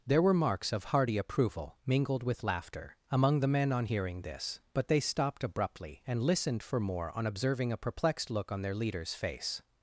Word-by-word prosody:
There 145 +3 +6
were 190 +2 +7
marks 160 -8 +2
of 105 -4 -2
hearty 125 -7 +3
approval, 100 - -1
mingled 135 -1 +2
with 125 -2 -2
laughter, 90 -5 -4
among 135 +2 +5
the 135 - +2
men 140 0 +3
on 125 -2 +1
hearing 95 -5 -2
this, 90 - -6
but 135 - 0
they 155 -2 +5
stopped 140 +1 0
abruptly - - -4
and 120 -2 -1
listened 135 - +2
for 130 - -2
more 90 -6 -3
on 115 - -1
observing 125 +4 0
a - - -2
perplexed 155 +7 -1
look 105 -2 -3
on 100 0 -4
their 100 0 -3
leader's 105 -7 -3
face. - - -3
125 Hz, 195 wpm, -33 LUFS, 105-140 Hz, -, were